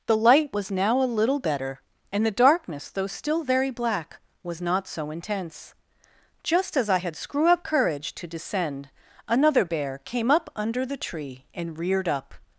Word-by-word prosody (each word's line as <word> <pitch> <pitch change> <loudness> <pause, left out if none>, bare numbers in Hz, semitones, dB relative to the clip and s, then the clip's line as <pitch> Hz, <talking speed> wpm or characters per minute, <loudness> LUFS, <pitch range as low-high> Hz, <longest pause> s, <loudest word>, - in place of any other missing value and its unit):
The 225 - +4
light 265 +7 +6
was 205 -1 -3
now 205 +7 +2
a - - +4
little 245 +3 +1
better, 135 - -3 0.3
and 205 +3 +1
the 225 - +2
darkness, 245 - +3
though 195 0 -3
still 305 +10 -2
very 260 0 +2
black, 230 - -3 0.2
was 175 -1 -7
not 185 +2 0
so 150 -2 -6
intense. 170 +1 -6 0.7
Just 350 -1 +1
as 235 -5 +2
I 185 -1 +4
had 175 -3 -4
screw 290 - -1
up 350 0 +5
courage 165 - 0
to 175 - -8
descend, 160 -4 -4 0.4
another 265 +1 +4
bear 145 -6 -4
came 240 +1 -1
up 315 0 +3
under 225 +5 -1
the 280 +2 -5
tree 140 - -8
and 165 -2 -6
reared 185 +1 0
up. 135 - -3
200 Hz, 175 wpm, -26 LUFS, 165-260 Hz, 0.7 s, light